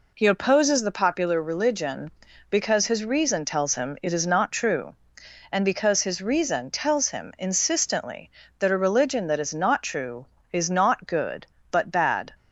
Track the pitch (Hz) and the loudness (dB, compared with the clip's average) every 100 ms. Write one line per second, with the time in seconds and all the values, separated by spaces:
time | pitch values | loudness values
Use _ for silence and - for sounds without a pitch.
0 | _ - 208 196 - 277 285 277 208 - | _ 2 2 2 4 4 4 2 -2 0
1 | 185 185 175 165 156 165 233 202 147 135 | 0 2 0 0 0 0 0 0 -4 -6
2 | 147 - - - - 202 208 214 - 226 | -12 -16 -20 -20 -2 -2 2 0 2 -2
3 | 220 277 302 180 151 156 147 135 127 143 | 0 0 0 -2 -2 -2 0 -2 -4 -4
4 | 180 170 170 180 214 - 233 156 73 - | -4 -2 2 2 2 0 0 0 -4 -16
5 | _ - - - - 196 196 190 214 196 | _ -20 -20 -20 -6 0 0 2 2 2
6 | 196 180 196 294 285 139 127 - 285 294 | -2 -4 -2 0 0 -2 -4 -4 0 0
7 | - 113 87 - 190 190 - - - 185 | 0 -6 -12 -8 -4 -2 0 0 0 -2
8 | - - - - - _ 190 190 190 220 | -4 -14 -16 -20 -20 _ 0 2 2 4
9 | 285 254 170 151 147 156 190 277 - 151 | 2 0 0 -2 -2 -2 0 0 -2 -6
10 | 127 120 135 _ _ 180 165 180 202 - | -6 -10 -16 _ _ -4 0 2 2 0
11 | - 165 104 - - _ _ 175 - 175 | -2 -2 -2 -6 -14 _ _ -2 0 0
12 | 147 107 95 - _ | 2 0 -4 -18 _